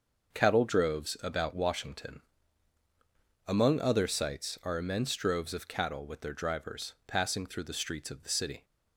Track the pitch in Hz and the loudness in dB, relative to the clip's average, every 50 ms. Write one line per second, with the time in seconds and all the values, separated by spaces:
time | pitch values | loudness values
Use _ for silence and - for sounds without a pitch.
0 | _ _ _ _ _ _ _ - 117 107 98 117 123 113 - 95 85 80 76 76 | _ _ _ _ _ _ _ 6 6 8 8 6 4 6 4 4 6 4 2 0
1 | 76 - - - - 92 - 90 82 80 - 87 90 87 87 - - 69 69 - | -4 -6 -8 -6 -6 -2 0 0 0 0 0 0 0 0 0 0 -8 -10 -12 -10
2 | - - 67 69 _ _ _ _ _ _ _ _ _ _ _ _ _ _ _ _ | -12 -12 -12 -14 _ _ _ _ _ _ _ _ _ _ _ _ _ _ _ _
3 | _ _ _ _ _ _ _ _ _ - 98 101 113 131 160 - - 127 120 110 | _ _ _ _ _ _ _ _ _ 0 2 4 6 6 4 4 2 4 4 4
4 | 92 - - - - 73 71 - - - - - - 92 87 85 87 90 95 107 | 2 2 0 -2 -2 -2 -4 -6 -8 -8 -8 -6 -4 -2 -2 -2 -2 -2 0 0
5 | 127 135 - - - 98 90 85 82 82 92 87 - - - - 87 78 76 71 | 0 -2 -2 0 0 2 2 2 -2 -4 -6 -8 -8 -6 -2 -2 -2 -2 -2 -8
6 | 73 73 76 - - 76 73 - 85 82 80 78 - - - - - - - _ | -8 -10 -10 -8 -8 -8 -6 -2 -2 -2 -2 -2 -4 -10 -10 -10 -10 -12 -12 _
7 | _ - - 95 92 - - 101 92 - - 90 85 80 78 - - - 85 78 | _ -2 0 0 0 0 -2 -4 -4 -6 -6 -8 -6 -6 -6 -6 -4 -4 -6 -6
8 | - - - 71 - - - - - 78 65 - _ _ _ _ _ _ _ | -6 -10 -12 -10 -6 -4 -2 -2 -2 -4 -6 -10 _ _ _ _ _ _ _